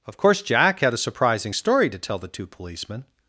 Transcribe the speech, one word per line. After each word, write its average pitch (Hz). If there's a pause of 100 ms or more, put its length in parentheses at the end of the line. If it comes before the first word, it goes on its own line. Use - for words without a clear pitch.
Of 110
course 196
Jack 160
had 127
a -
surprising 113
story 226
to 98
tell 101
the 87
two 95
policemen. 90 (240)